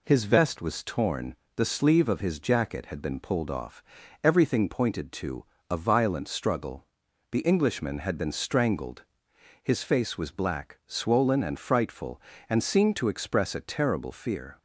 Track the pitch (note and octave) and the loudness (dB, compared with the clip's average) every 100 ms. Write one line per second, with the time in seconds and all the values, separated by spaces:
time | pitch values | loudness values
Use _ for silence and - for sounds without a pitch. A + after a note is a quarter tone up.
0 | - C#3 G#2 A#2+ D#3+ - E2 - - - | 4 2 6 4 4 -2 -6 -6 -6 -2
1 | G#2+ C#2 B1+ - _ - A2+ - D3 E3 | 0 0 -6 -12 _ -4 -2 2 4 4
2 | C3 F2+ F#2+ D2+ - A#2+ A2 B1+ - D2 | 2 0 -2 -4 0 0 0 -6 -8 -8
3 | D2 C2+ - F2+ D2 C2 A#1 - _ - | -6 -6 -2 -4 -2 -6 -8 -16 _ -20
4 | - - D3+ F3 D3+ A#2+ F#2+ - B2 F#2 | -20 0 4 4 4 4 0 0 -2 -2
5 | C#2+ - D2+ B1+ - _ _ F2 F#2+ A2 | -8 -8 -8 -8 -12 _ _ -4 2 2
6 | A2+ D#2+ - - A2+ D#2+ C#2 C2+ _ _ | 2 -2 -6 -4 -2 -2 -6 -12 _ _
7 | _ _ _ - - F#3 C3+ - D2 C#2+ | _ _ _ -2 2 4 2 0 -6 -4
8 | E2+ D#2+ D2+ - - C3 A#2+ F2 B1+ B1+ | -4 -2 -4 -4 0 2 2 0 -4 -10
9 | _ _ _ _ - _ - B2 - C3+ | _ _ _ _ -20 _ -2 -2 0 0
10 | A2 - D#2 - F#2 D2+ - - _ - | 0 -4 -6 -2 -4 -4 -10 -20 _ -6
11 | - A#2+ C3 C3+ F2 C#2 - B2 A2+ - | 2 4 4 2 0 -6 0 0 0 -6
12 | C2 B1 - - - A2+ - G3 G#3+ G#3 | -12 -12 -18 -20 0 0 4 4 4 2
13 | A2+ F#2 - A2+ F#2+ C#2+ - - D3 F2+ | -2 -2 -2 0 0 -4 -8 -2 0 0
14 | B1+ - B2+ F2+ C2 - | -4 -8 -6 -6 -8 -18